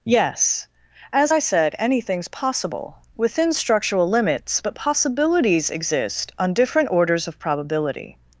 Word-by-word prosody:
"Yes. 240 +1 +2 0.5
As 290 +3 +3
I 315 0 +3
said, 165 - +1
anything's 215 -7 -1
possible, 260 -1 -5 0.2
within 320 +9 0
structural 210 - +1
limits, 230 +2 0
but - - -5
possibilities 290 - +2
exist 160 -1 -3
on 185 -1 0
different 260 +7 +2
orders 170 -2 +2
of 160 -2 -11
probability. 145 - -4
215 Hz, 120 wpm, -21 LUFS, 170-275 Hz, 0.5 s, As